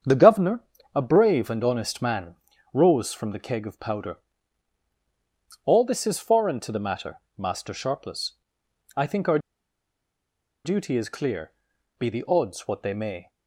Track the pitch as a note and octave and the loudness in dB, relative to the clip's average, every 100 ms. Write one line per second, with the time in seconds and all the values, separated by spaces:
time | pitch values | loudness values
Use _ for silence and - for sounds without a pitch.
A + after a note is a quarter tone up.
0 | C3 C3 G3 G#3+ F3+ A#3+ _ _ _ C#3+ | 2 8 8 8 -2 -2 _ _ _ -4
1 | B2 E3+ A3 D3+ - A2+ A#2+ A#2+ G#2+ - | 4 4 6 2 0 0 0 0 -4 -4
2 | A#2+ G#2+ F2 - _ _ _ B2+ F3+ C#3 | -4 -4 -6 -20 _ _ _ 4 6 4
3 | G2+ - A2 G2+ - A#2 G#2+ - - G#2 | 0 -8 -8 -8 -6 -6 -6 -10 -8 -6
4 | F#2 - _ _ _ _ _ _ _ _ | -8 -12 _ _ _ _ _ _ _ _
5 | _ _ _ _ _ - - G3+ B3 A#3+ | _ _ _ _ _ -8 2 4 4 -2
6 | G#3+ - - A3+ G#3 B2+ - G#2+ G2+ F#2 | -2 -6 2 2 2 -4 -6 -4 -4 -6
7 | - - _ - F#2 F2 - G2 C3 C#3 | -8 -16 _ -8 -6 -6 -8 -6 -6 -6
8 | - - - _ _ _ _ _ _ - | -8 -10 -12 _ _ _ _ _ _ -6
9 | C#3+ G3+ F3 D#3 - _ _ _ _ _ | -4 -2 0 -2 -2 _ _ _ _ _
10 | _ _ _ _ _ _ - G3+ - B2+ | _ _ _ _ _ _ -4 -4 -2 -4
11 | G#2+ - C#3+ F#2 D#2 _ _ _ _ _ | -4 -4 -4 -4 -10 _ _ _ _ _
12 | A#2+ A2+ - F3+ A2 - - G2+ G2+ G2+ | -4 -4 -2 0 -2 -8 -8 -6 -4 -4
13 | G#2+ F2+ F2+ _ | -6 -8 -14 _